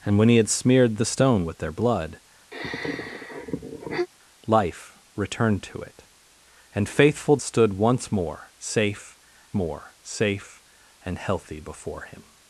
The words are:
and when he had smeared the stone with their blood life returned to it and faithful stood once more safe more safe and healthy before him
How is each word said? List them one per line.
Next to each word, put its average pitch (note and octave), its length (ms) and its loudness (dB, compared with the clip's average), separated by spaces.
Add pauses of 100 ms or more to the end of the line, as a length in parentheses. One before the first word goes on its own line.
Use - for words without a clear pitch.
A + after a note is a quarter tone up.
and G2+ 120 4
when G#2+ 120 8
he A#2+ 80 8
had A2 120 4
smeared B2+ 480 4
the G#2+ 80 0
stone A#2+ 400 2
with D#2+ 140 -8
their D#2+ 120 -4
blood F2+ 480 -2 (2250)
life G#2+ 500 0 (180)
returned G#2 500 0
to - 160 -12
it - 260 -18 (680)
and G2+ 140 0
faithful D3 500 4
stood A2+ 360 2
once A2+ 380 0
more E2+ 460 -4
safe - 600 -4 (360)
more E2 480 -4
safe - 600 -4 (420)
and F2+ 140 -6
healthy E2 420 -6
before D#2 420 -12
him - 280 -20 (180)